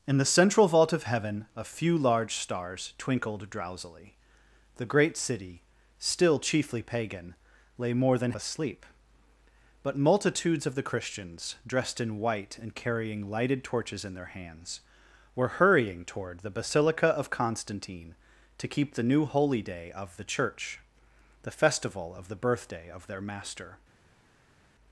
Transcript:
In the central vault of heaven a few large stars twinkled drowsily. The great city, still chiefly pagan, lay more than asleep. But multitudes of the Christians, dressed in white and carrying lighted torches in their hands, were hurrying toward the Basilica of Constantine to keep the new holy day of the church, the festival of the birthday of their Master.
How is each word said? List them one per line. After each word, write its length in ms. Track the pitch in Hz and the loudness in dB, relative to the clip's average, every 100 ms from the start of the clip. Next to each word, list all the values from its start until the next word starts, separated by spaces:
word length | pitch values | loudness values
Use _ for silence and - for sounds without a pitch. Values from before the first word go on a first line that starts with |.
| - | 2
In 100 | 135 | 2
the 80 | |
central 420 | 135 - 196 220 196 | 4 6 6 8 8
vault 260 | 165 160 | 8 6
of 100 | 165 | 2
heaven 420 | - 120 107 104 107 | 0 -2 -2 -6 -8
a 80 | 117 | -14
few 320 | 110 - 165 | -12 -2 2
large 400 | 170 131 113 110 | 4 4 4 2
stars 580 | - - 98 90 90 - - | -6 -4 -6 -6 -10 -12 -8
twinkled 520 | - 127 110 107 98 | -2 -2 -2 -8 -10
drowsily. 640 | 107 87 92 90 82 - _ _ _ _ _ _ - | -8 -8 -10 -14 -16 -20 _ _ _ _ _ _ -10
The 80 | |
great 300 | 123 143 160 | 2 4 4
city, 460 | - - 113 92 87 _ _ _ _ | 0 -6 -6 -8 -16 _ _ _ _
still 400 | - - 175 135 | -6 2 4 4
chiefly 420 | - 156 139 117 | 2 0 0 -6
pagan, 540 | - 120 110 95 87 - _ _ _ - | -4 -6 -4 -8 -12 -18 _ _ _ -6
lay 160 | 120 | -2
more 240 | 120 131 123 | 2 4 4
than 140 | 123 | 2
asleep. 500 | 107 - - 147 - - _ _ _ _ _ _ _ _ _ | -2 -8 -4 -6 -6 -18 _ _ _ _ _ _ _ _ _
But 160 | 139 139 | -4 2
multitudes 680 | 143 202 196 - 170 160 143 | 6 6 4 0 0 0 0
of 80 | |
the 80 | 131 | -4
Christians, 720 | - 120 - - 90 85 - - | -4 -4 -4 -10 -12 -12 -12 -12
dressed 340 | 107 127 120 - | -2 -2 -2 -4
in 200 | 113 107 | -4 -2
white 400 | 113 107 98 - | -2 -2 -6 -12
and 140 | 110 | -12
carrying 560 | - 123 117 110 104 101 | -6 -2 -2 -4 -6 -4
lighted 320 | 107 127 135 | -2 0 0
torches 420 | - 120 - 104 | 0 -4 -4 -8
in 80 | 104 | -10
their 180 | 92 90 | -10 -12
hands, 500 | 95 85 82 87 - _ _ _ - _ | -12 -14 -16 -14 -14 _ _ _ -20 _
were 220 | - 123 - | -2 -2 6
hurrying 480 | 190 175 107 90 | 6 8 4 -4
toward 360 | 90 - 92 87 | -10 -8 -8 -8
the 80 | 104 | -8
Basilica 560 | 95 - 151 151 160 165 | -6 2 4 4 4 2
of 240 | 147 131 | 2 -4
Constantine 840 | - 117 113 - 101 - 90 82 - _ _ _ - | 0 0 0 -6 -8 -8 -12 -14 -20 _ _ _ -10
to 80 | - | -4
keep 260 | - 143 | -2 -2
the 100 | - | 0
new 220 | 117 143 | 4 4
holy 380 | 151 143 147 123 | 4 2 2 2
day 280 | 95 87 85 | -2 -10 -10
of 200 | 92 98 - | -12 -12 -12
the 60 | |
church, 600 | 101 - 117 - - - _ _ _ _ _ _ | -6 -2 -2 -2 -12 -12 _ _ _ _ _ _
the 100 | 117 | -14
festival 640 | - 156 - 117 95 85 | 2 2 4 -6 -8 -10
of 140 | 92 92 | -12 -12
the 80 | 101 | -4
birthday 540 | 123 120 - 87 85 | 0 -2 -4 -14 -12
of 140 | 92 - | -16 -12
their 140 | 98 | -8
Master. 580 | 101 101 - - 90 - _ _ _ _ _ _ _ _ _ _ _ | -8 -8 -10 -14 -16 -18 _ _ _ _ _ _ _ _ _ _ _